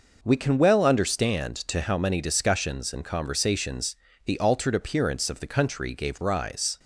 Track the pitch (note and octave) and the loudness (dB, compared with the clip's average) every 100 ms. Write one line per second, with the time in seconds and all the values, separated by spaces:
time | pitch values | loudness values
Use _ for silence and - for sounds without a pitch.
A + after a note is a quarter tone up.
0 | _ _ A2 C3 C#3+ C3+ F3 G#3+ D3+ A#2+ | _ _ 0 2 2 4 6 6 6 4
1 | F#2 - A2+ F#2 B1+ A#1+ - F2 D#2+ F#2 | 2 0 0 0 -4 -6 -4 -4 0 0
2 | F#2+ F2+ D#2 - A2 F#2+ - C2+ B1 B1+ | 0 0 0 0 2 0 0 -6 -6 -8
3 | - E2+ C#2+ C#2 G#2+ G2+ - B1+ - - | -6 -4 -2 0 0 0 -2 -4 -6 -8
4 | _ _ - F#2+ G#2+ B2+ C#3 G#2+ - D3+ | _ _ -4 0 2 2 0 -2 -2 0
5 | G2 C2 - - - - C#3+ - B1+ B1 | 0 -2 -4 -6 -4 0 0 -2 -8 -4
6 | C#2+ C#2 F#2+ F#2 A1+ G1+ - - | -6 -2 -2 -2 -4 -4 -4 -4